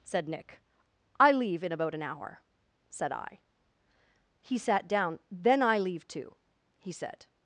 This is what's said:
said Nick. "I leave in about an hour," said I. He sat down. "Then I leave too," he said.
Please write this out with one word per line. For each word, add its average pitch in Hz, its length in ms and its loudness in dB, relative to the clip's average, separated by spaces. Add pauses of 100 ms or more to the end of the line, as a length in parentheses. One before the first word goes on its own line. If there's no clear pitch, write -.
said 170 240 -4
Nick. - 320 -10 (600)
"I 285 120 10
leave 190 320 0
in 180 80 -2
about 160 220 -2
an 156 80 -8
hour," 147 400 -10 (480)
said - 220 -4
I. - 300 -10 (1000)
He - 160 -4
sat - 300 0
down. 180 320 0 (100)
"Then 233 320 4
I 226 160 4
leave 185 300 -4
too," - 300 -12 (420)
he 180 120 -10
said. - 360 -12 (180)